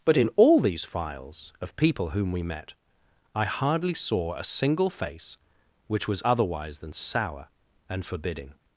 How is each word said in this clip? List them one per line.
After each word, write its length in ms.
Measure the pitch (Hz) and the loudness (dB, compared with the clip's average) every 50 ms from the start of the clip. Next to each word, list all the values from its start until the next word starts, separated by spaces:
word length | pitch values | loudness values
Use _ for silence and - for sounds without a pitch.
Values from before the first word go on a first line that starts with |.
| _ | _
But 140 | 165 160 | 6 6
in 120 | - 160 - - | 6 4 4 8
all 240 | - 226 294 339 294 | 8 8 10 8 6
these 240 | 151 101 85 78 - | 6 2 0 -2 -8
files 680 | - - 87 82 76 71 67 65 69 73 - - - _ _ | -6 -4 -4 -4 -4 -8 -10 -12 -14 -14 -16 -18 -18 _ _
of 140 | 92 - _ | -12 -12 _
people 340 | - 151 165 156 - 92 80 | 2 2 2 2 0 -4 -2
whom 220 | 73 104 101 92 | -2 -2 -2 -2
we 100 | 90 90 85 | -2 -4 -4
met 300 | 85 80 76 - - - _ _ _ _ _ _ _ _ _ _ _ _ | -4 -6 -8 -10 -16 -20 _ _ _ _ _ _ _ _ _ _ _ _
I 120 | 107 107 | -2 -2
hardly 480 | 101 - - 135 143 156 165 170 180 170 | -2 -2 -2 0 0 0 0 0 -2 -4
saw 420 | - - - 113 92 85 82 82 | -4 -2 -2 -2 -2 -2 -4 -6
a 80 | 69 - | -6 -6
single 460 | - - - 131 139 156 160 185 185 | -6 -2 0 0 0 2 2 0 -2
face 500 | - - - - - 82 - - - _ _ _ _ _ _ _ _ _ _ | -2 -6 -8 -8 -8 -12 -16 -18 -18 _ _ _ _ _ _ _ _ _ _
which 220 | - 107 104 - | -4 -4 -2 0
was 160 | - 101 92 - | -2 -4 0 2
otherwise 540 | 120 123 117 110 90 85 78 76 78 76 | 2 2 2 2 0 -2 -6 -6 -10 -12
than 140 | - - 78 | -12 -12 -10
sour 560 | 76 - - - - 120 107 87 76 69 69 _ _ _ _ _ _ _ _ _ | -8 -6 -6 -2 -2 -2 -2 -2 -6 -12 -14 _ _ _ _ _ _ _ _ _
and 160 | 95 92 87 | -6 -6 -6
forbidding. 480 | - 92 82 80 90 82 78 69 67 - _ _ _ _ | -6 -8 -6 -4 -6 -6 -6 -12 -14 -18 _ _ _ _